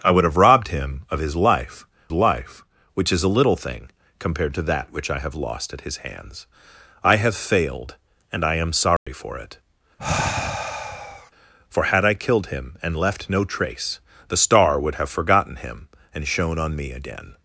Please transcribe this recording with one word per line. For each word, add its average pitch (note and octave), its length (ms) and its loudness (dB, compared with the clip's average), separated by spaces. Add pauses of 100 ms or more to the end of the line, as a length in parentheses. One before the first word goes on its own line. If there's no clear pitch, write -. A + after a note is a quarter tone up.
I F#2+ 60 4
would F2+ 140 6
have D#2+ 140 2
robbed A2+ 320 8
him C#2 400 -6
of D2+ 100 -2
his D#2 160 -4
life E2+ 480 0 (280)
life, E2 500 0 (320)
which F#2+ 160 0
is F2 120 0
a F#2+ 140 2
little B2 200 4
thing B1+ 320 -10 (300)
compared D2+ 360 -2
to E2+ 80 -4
that D2+ 300 -4
which - 180 -6
I C#2 80 -4
have C#2 160 -8
lost A#1 380 -8
at - 80 -12
his - 160 -10
hands. - 500 -16 (560)
I G2 140 6
have G#2+ 180 2
failed, C2 640 -2 (340)
and E2 140 -4
I D#2+ 100 0
am E2 180 -2
sorry F2 400 0
for - 240 -12
it, - 220 -14 (2000)
for - 160 0
had F#2+ 200 2
I G#2 100 4
killed A2 340 0
him C2 340 -8
and E2 140 -4
left F#2 340 -2
no F#2+ 140 2
trace - 560 -6 (280)
the F2 80 -2
Star E2 440 6
would D2+ 160 -2
have D2+ 140 -4
forgotten F2 460 2
him A#1 320 -14 (260)
and D2+ 120 -6
shone E2 320 -2
on D#2+ 160 -2
me C#2+ 160 -6
again." B1 440 -14 (100)